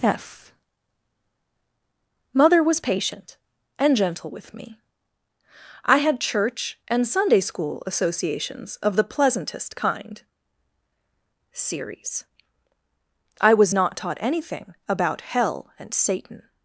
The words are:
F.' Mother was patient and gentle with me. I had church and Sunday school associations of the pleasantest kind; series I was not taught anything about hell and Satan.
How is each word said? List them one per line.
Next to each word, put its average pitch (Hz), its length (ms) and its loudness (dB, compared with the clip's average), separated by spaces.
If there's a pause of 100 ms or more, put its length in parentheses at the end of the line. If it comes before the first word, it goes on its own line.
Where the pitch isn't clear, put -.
F.' - 500 -4 (1800)
Mother 320 300 6
was 320 160 2
patient - 600 -4 (400)
and 277 180 4
gentle 175 340 0
with - 240 -14
me. - 260 -16 (1040)
I 269 120 6
had 285 220 2
church - 680 -4
and 240 200 2
Sunday 359 320 4
school 151 460 -4
associations 170 920 -4
of 202 180 0
the 208 80 4
pleasantest - 720 -2
kind; - 460 -4 (1300)
series - 760 -10 (1120)
I 220 140 6
was 202 200 6
not 190 260 0
taught 175 220 -8
anything 269 540 -6 (140)
about 175 340 -2
hell - 560 -2
and - 160 -12
Satan. - 500 -4 (220)